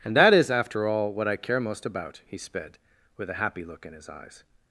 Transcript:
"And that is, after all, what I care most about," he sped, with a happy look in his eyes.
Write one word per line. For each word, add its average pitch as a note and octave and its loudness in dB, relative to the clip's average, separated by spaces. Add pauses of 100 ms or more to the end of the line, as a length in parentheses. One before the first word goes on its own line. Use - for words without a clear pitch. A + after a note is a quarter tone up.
"And A2 -8
that F#3+ 10
is, E3+ 6
after A2+ -2
all, G#2+ 0
what G#2 -2
I G#2 0
care B2 -2
most G#2+ -6
about," F2 -8
he - -14
sped, D#2+ -12 (400)
with G2 -8
a F2+ -8
happy G2 -4
look E2 -16
in D#2 -16
his D#2 -20
eyes. D2 -20 (280)